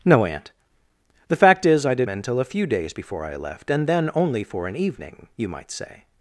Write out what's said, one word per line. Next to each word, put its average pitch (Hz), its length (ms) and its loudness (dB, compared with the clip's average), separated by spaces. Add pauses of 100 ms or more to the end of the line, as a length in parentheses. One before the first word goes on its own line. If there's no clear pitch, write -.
"No, 131 220 6
aunt. 78 260 -8 (760)
The 165 80 0
fact 185 300 6
is, 156 200 4
I 131 80 0
did 123 160 0
until 101 300 -4
a 131 60 -2
few 196 220 -4
days 87 260 -4
before 90 340 -10
I 76 100 -8
left, 73 340 -10
and 147 180 0
then 165 280 0
only 147 280 0
for 90 240 -6
an 95 80 -8
evening, 165 520 -6 (100)
you 113 100 -4
might 76 220 -10
say." - 360 -14 (160)